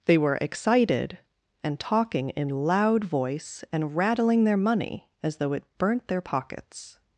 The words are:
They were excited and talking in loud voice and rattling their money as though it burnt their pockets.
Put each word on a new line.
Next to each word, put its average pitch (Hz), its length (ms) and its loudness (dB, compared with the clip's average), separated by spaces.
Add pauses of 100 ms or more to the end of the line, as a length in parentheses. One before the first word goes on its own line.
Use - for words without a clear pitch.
They 170 120 6
were 147 240 2
excited 160 760 0 (440)
and 147 160 -4
talking 214 520 -2
in 143 180 -4
loud 190 540 2
voice 147 680 -4
and 156 240 -2
rattling 226 480 2
their 208 140 4
money 202 500 -2 (140)
as 151 160 -4
though 143 160 -2
it 139 100 -4 (140)
burnt 220 300 -2
their 180 140 -4
pockets. - 800 -8 (180)